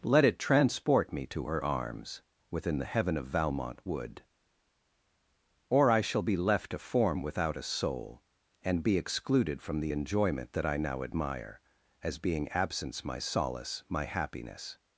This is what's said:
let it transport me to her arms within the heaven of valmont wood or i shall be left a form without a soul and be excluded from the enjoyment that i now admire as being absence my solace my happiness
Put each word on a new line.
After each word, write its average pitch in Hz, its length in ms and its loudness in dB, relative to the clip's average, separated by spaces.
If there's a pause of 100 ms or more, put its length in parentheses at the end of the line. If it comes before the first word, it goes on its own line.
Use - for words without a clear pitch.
let 143 220 6
it 113 140 4
transport 135 720 4
me 69 140 -4
to 71 180 -4
her 73 180 -2
arms 58 580 -4 (280)
within 80 300 -2
the 67 60 -2
heaven 90 320 0
of 67 100 -4
valmont 69 580 -2
wood 62 380 -6 (1500)
or 135 200 6
i 113 120 6
shall 104 200 -2
be 95 140 2
left 95 380 2
a 90 60 -6
form 95 420 2
without 78 340 -2
a 67 80 -8
soul 60 580 -4 (400)
and 90 220 0
be 101 140 4
excluded 85 640 0
from 78 180 -2
the 76 140 -2
enjoyment 76 600 0
that 80 120 0
i 73 120 0
now 69 260 -2
admire 64 580 -6 (420)
as 76 140 -4
being 78 320 -2
absence 87 560 -4
my 64 140 -6
solace 62 680 -4
my 76 180 -2
happiness 62 760 -8 (200)